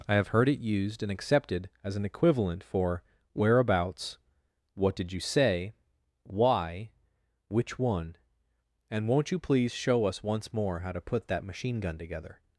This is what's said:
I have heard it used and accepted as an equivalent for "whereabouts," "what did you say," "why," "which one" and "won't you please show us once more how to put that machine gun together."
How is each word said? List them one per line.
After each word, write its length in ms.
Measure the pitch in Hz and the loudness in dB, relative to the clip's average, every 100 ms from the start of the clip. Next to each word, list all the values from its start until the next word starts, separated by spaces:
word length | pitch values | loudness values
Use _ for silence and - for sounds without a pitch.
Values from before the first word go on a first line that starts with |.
| - | 2
I 80 | |
have 140 | 104 98 | 2 4
heard 200 | 110 127 | 4 4
it 100 | 135 | 2
used 440 | 113 101 101 110 | 0 0 -2 -4
and 80 | 104 | -6
accepted 580 | 98 - 143 - 90 95 _ | -6 2 2 2 -4 -4 _
as 120 | 101 | -6
an 100 | 101 | -4
equivalent 580 | 101 - 170 131 95 85 | -6 2 4 4 0 -2
for 400 | - 98 90 87 _ _ _ | -4 0 0 -2 _ _ _
"whereabouts," 840 | - 107 123 113 92 90 - - - _ _ _ _ _ | 0 4 6 4 2 0 -6 -14 -14 _ _ _ _ _
"what 240 | - 95 95 | 0 0 0
did 160 | 90 | -6
you 80 | 92 | -6
say," 540 | - 147 127 90 95 - _ _ _ _ | -2 2 4 2 -4 -12 _ _ _ _
"why," 680 | - 95 123 113 82 90 110 _ _ _ _ _ _ | -10 2 2 2 -2 -8 -12 _ _ _ _ _ _
"which 300 | 107 - - | -2 -2 -2
one" 380 | 127 95 82 - _ _ _ _ _ _ _ | -2 -2 -4 -12 _ _ _ _ _ _ _
and 180 | 107 110 | -4 0
"won't 240 | 135 151 | 0 0
you 80 | 185 | -4
please 340 | - 135 120 | 2 2 2
show 320 | - - 120 101 | -2 0 2 2
us 180 | - | -2
once 300 | 107 110 - | -4 -4 -4
more 260 | 113 101 85 | -4 -2 -2
how 120 | 92 | -6
to 100 | 90 | -8
put 260 | - 120 - | -4 -6 -2
that 160 | 87 | -4
machine 360 | 98 - 127 117 | -4 -8 -6 -4
gun 180 | 95 80 | -4 -6
together." 440 | 82 82 80 - _ | -8 -10 -10 -20 _